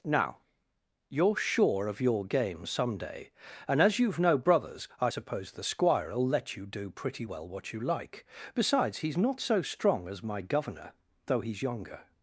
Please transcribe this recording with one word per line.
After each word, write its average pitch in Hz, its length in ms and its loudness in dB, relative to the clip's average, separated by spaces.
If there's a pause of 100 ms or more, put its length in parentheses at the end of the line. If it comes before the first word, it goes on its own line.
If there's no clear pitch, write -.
"Now, 120 340 2 (720)
you're 180 260 2
sure 107 520 2
of 104 120 -4
your 117 260 2
game 95 400 -2
some 120 320 -2
day; - 340 -10 (360)
and 143 140 4
as 214 180 6
you've 220 180 2
no 170 200 6
brothers, 151 500 2 (140)
I 123 80 2
suppose 113 460 -4
the - 100 -12
squire'll 120 640 0
let 131 280 -2
you 98 120 -10
do 101 240 -8
pretty - 340 -6
well 90 260 -8
what 92 240 -10
you 110 80 -6
like. - 460 -4 (300)
Besides, 226 420 2
he's 156 180 -2
not 254 240 2
so 208 220 2
strong 113 460 0
as 98 160 -8
my 104 180 -4
governor, 90 520 -4 (320)
though 123 160 2
he's 110 200 -6
younger." 120 440 -4 (180)